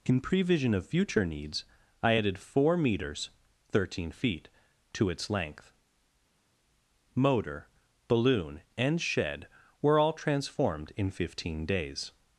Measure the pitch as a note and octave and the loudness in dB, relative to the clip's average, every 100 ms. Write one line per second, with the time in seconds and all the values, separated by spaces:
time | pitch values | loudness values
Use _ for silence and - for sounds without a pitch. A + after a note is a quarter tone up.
0 | - B2+ - F#3+ F3+ F3 C3 G2 F2+ E3 | 2 2 2 0 4 2 4 0 0 -2
1 | G3+ A2 F2 D2+ D2+ - - _ _ _ | 2 0 0 -4 -8 -10 -12 _ _ _
2 | A2+ A2+ G#2 F#2 - C#3 D3 F3 C#3+ F#2+ | 2 2 2 -4 -2 2 4 4 2 0
3 | D2 D2+ - _ _ _ _ A2 F2+ - | -4 -10 -14 _ _ _ _ 0 0 -6
4 | E2 - B2 D#2 - _ _ _ _ - | -8 -4 -4 -4 -10 _ _ _ _ -2
5 | F#2+ D#2+ - G#2 D#2 - - _ _ _ | -2 -2 -4 -4 -4 -10 -20 _ _ _
6 | _ _ _ _ _ _ _ _ _ _ | _ _ _ _ _ _ _ _ _ _
7 | _ B2+ C#3 B2 E2 D2 - _ _ _ | _ 2 2 2 -2 -10 -14 _ _ _
8 | _ A#2 B2 A#2+ D2+ D2+ _ - C3 E3+ | _ 4 4 2 0 -10 _ -2 0 0
9 | - - D#2+ D2 - - _ _ C#3+ D3+ | -2 -2 -2 -6 -14 -20 _ _ 2 4
10 | D3+ D#3+ - C#3+ C3+ - B2+ D#2 D#2 - | 2 0 -2 -2 -2 -2 -2 -2 -8 -4
11 | F#2+ - E2 - F2 D#2 D#2+ F#2+ C#2+ C#2 | -4 -2 -6 -4 -8 -6 -2 -4 -4 -10
12 | - _ _ | -12 _ _